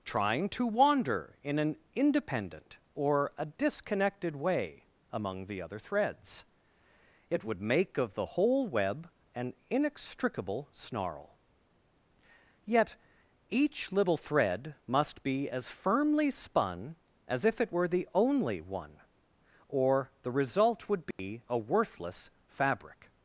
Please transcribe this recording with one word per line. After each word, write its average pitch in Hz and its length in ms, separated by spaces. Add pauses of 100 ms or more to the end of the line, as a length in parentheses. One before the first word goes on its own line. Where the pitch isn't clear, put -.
Trying 117 460
to - 160
wander 220 760
in 143 180
an 151 180 (160)
independent 175 840 (160)
or 143 440
a 156 80
disconnected 196 880
way 135 520 (240)
among 95 340
the 95 160
other 87 180
threads, - 680 (840)
it 170 140
would 101 180
make 135 360
of 123 180
the 98 220
whole 247 300
web 120 420 (240)
an 123 200 (160)
inextricable 147 1040
snarl. 85 680 (1300)
Yet 220 320 (500)
each - 440
little 185 260
thread 139 600 (120)
must - 380
be 135 260
as 127 180
firmly 302 640
spun 107 640 (300)
as 127 180
if 220 160
it 220 140
were 175 160
the 180 260
only 196 460
one, 80 420 (680)
or 135 440 (100)
the 127 100
result 180 560
would 190 180
be 101 420
a 123 100
worthless 165 720 (160)
fabric. - 640 (140)